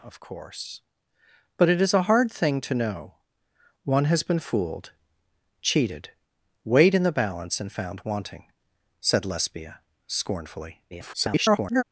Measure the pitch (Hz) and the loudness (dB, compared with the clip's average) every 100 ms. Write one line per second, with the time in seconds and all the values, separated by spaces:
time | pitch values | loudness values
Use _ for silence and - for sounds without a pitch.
0 | 117 - - 87 78 - - - _ _ | -20 -20 -14 -12 -12 -14 -14 -16 _ _
1 | _ _ _ _ _ - 170 175 190 196 | _ _ _ _ _ 2 4 4 4 2
2 | 180 233 240 - 156 139 - 123 113 90 | 4 4 2 0 0 0 -2 0 0 -4
3 | 78 _ _ _ _ _ _ _ - 135 | -10 _ _ _ _ _ _ _ 0 2
4 | 147 165 - 170 - 113 85 85 - _ | 4 2 2 -2 0 -2 -2 -6 -12 _
5 | _ _ _ _ _ _ - 151 113 76 | _ _ _ _ _ _ 0 2 0 -4
6 | - _ _ _ _ _ 110 123 180 185 | -14 _ _ _ _ _ 2 6 8 6
7 | 180 147 104 87 87 - 98 - 90 90 | 2 0 -2 -4 -8 -8 -6 -6 -8 -8
8 | 110 104 95 80 - _ _ _ _ _ | -4 -4 -6 -14 -18 _ _ _ _ _
9 | - 110 95 87 - 82 80 - _ _ | 0 0 0 -4 -4 -6 -14 -18 _ _
10 | - - - 92 80 - 80 - _ 85 | -8 -6 -4 -6 -6 -12 -14 -16 _ -16
11 | - - - - - 208 196 247 - | -12 -6 -2 0 2 2 2 -2 -2